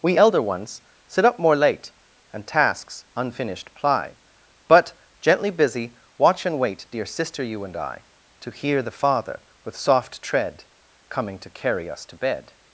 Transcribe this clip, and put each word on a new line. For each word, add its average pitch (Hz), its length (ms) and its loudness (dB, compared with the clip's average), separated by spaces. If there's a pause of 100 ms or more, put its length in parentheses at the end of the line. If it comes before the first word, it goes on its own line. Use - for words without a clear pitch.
We, 175 180 2
elder 190 260 6
ones, 101 380 -6 (260)
sit - 180 0
up 180 140 4
more 165 180 4
late, 143 360 0 (400)
And 104 140 -10
tasks - 580 0 (120)
unfinished 120 580 -6
ply, 131 400 -2 (540)
But, 180 240 6 (280)
gently 190 300 0
busy, 123 460 -2 (220)
watch 175 280 2
and 156 140 -2
wait 110 300 -2
Dear 110 160 -6
sister, - 360 -6
you 110 220 -6
and 90 120 -12
I, 67 260 -8 (380)
To - 100 -12
hear 143 320 -2
the 113 100 -8
Father, - 480 -2 (240)
with - 120 -12
soft - 460 0
tread, 95 420 -4 (440)
Coming 101 320 -6
to 92 100 -18
carry 92 400 -4
us - 160 -14
to - 100 -20
bed. 92 400 -6 (200)